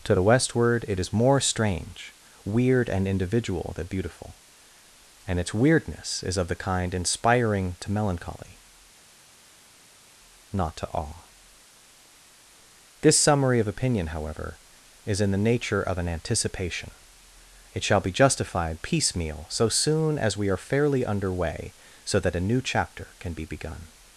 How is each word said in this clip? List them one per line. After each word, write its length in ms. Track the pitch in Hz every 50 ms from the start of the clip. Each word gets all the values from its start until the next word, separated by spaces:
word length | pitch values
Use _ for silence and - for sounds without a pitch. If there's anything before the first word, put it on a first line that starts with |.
| -
To 100 | - 104
the 100 | 95 90
westward 600 | 104 120 127 - - - 117 120 117 120 117 -
it 120 | - 101 90
is 140 | 92 - -
more 280 | 104 120 131 139 139
strange, 720 | - - - - 110 104 90 76 - 98 90 - - - - - - - - - -
weird 440 | 98 104 120 123 127 127 127 120 -
and 180 | - 95 95
individual 680 | 95 95 95 95 90 107 120 117 - 92 80 - - -
than 120 | - 90
beautiful, 500 | 90 98 95 90 - - - - - - - - - - - - - - - - - - - - - - - -
and 120 | - 90 90
its 140 | 85 - -
weirdness 720 | 107 123 151 165 147 - - 78 - - - - - -
is 140 | - 92
of 100 | 98 87
the 80 | 87 90
kind 400 | - - 98 92 90 90 90 90
inspiring 800 | 90 87 - - - - 113 120 123 120 110 104 98 95 90 87 -
to 100 | - -
melancholy, 720 | 101 107 107 101 87 85 - 85 - - - - - - - - - - - - - - - - - - - - - - - - - - - - - - - - - - - - - - - - - - - -
not 240 | - 98 87 78 -
to 100 | - - -
awe. 340 | - 85 78 76 80 85 - - - - - - - - - - - - - - - - - - - - - - - - - - - - - - - - - - - -
This 160 | - 151 156
summary 420 | - - 160 147 139 135 131 123 117
of 80 | 104
opinion, 400 | 104 95 - 131 131 123 104 85
however, 520 | 80 80 80 76 76 73 - - 80 80 - - - - - - - - - -
is 160 | 113 104 92
in 100 | 107 98
the 60 | 98
nature 440 | 98 104 113 120 117 - - 107 98
of 160 | - - 90
an 100 | 90 87
anticipation. 840 | 87 85 80 - - 117 - - 110 - - 95 82 - - - - - - - - - - - - - - - - - - - - -
It 100 | 107 -
shall 160 | - 107 98
be 120 | - 98
justified 720 | 92 - 135 135 - - 98 - - 92 82 80 82 -
piecemeal 640 | - - - 160 - - - 92 82 78 76 78 78 -
so 180 | - - 120
soon 500 | 107 - - - 151 156 156 160 156 151
as 200 | 139 - 107 92
we 100 | 101 104
are 100 | 98 92
fairly 460 | 92 - - 135 139 147 147 139 131 123
under 300 | - 104 98 101 95 92
way 400 | 90 85 78 - - - - - - - - - - -
so 140 | - - 101
that 160 | 92 90 82
a 60 | 87
new 200 | 90 101 117 131
chapter 540 | - - - 113 87 - - - 87 - - -
can 140 | - 90 82
be 100 | 80 80
begun. 460 | - 76 73 - 78 78 80 82 80 - - - - -